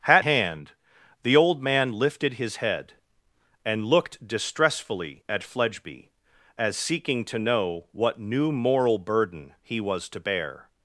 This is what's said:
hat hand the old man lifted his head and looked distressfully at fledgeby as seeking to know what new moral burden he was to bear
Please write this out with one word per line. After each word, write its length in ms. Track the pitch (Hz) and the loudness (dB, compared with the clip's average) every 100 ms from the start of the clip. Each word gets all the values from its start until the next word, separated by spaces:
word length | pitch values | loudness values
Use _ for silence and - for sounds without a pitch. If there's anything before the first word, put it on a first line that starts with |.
hat 240 | - 175 | 6 6
hand 540 | 151 139 92 78 - _ _ _ _ _ | 6 2 0 -4 -14 _ _ _ _ _
the 140 | 120 139 | 4 6
old 260 | 170 156 | 6 2
man 300 | 131 135 131 | 0 2 0
lifted 420 | 107 139 - 143 | 0 -2 0 -4
his 220 | 123 117 - | -2 -6 -4
head 360 | 117 82 - _ _ _ _ _ _ _ | -4 -4 -8 _ _ _ _ _ _ _
and 200 | 110 110 | -4 -2
looked 420 | 107 170 - - 107 | 4 2 2 -16 -6
distressfully 960 | 110 - - 156 - - 98 80 69 - | -6 -4 2 2 2 -6 -6 -6 -10 -6
at 140 | 104 | -6
fledgeby 680 | - 123 117 104 85 67 - _ _ _ _ - | -4 -2 -2 -2 -14 -16 -20 _ _ _ _ -4
as 200 | 110 95 | -4 -2
seeking 480 | - 165 - 123 | -4 -4 -2 -4
to 140 | 110 117 | -4 -4
know 460 | 110 120 90 85 - | 0 0 0 -4 -10
what 260 | - 113 - | -2 -2 -2
new 340 | 104 127 156 | -4 -2 0
moral 460 | 139 123 131 123 107 | 0 2 4 4 2
burden 560 | 90 110 104 85 69 _ | 2 0 0 -4 -16 _
he 180 | _ 117 | _ -4
was 280 | 101 92 - | -2 -4 -6
to 120 | - | -8
bear 500 | 101 92 76 69 - _ | -2 -2 -4 -10 -20 _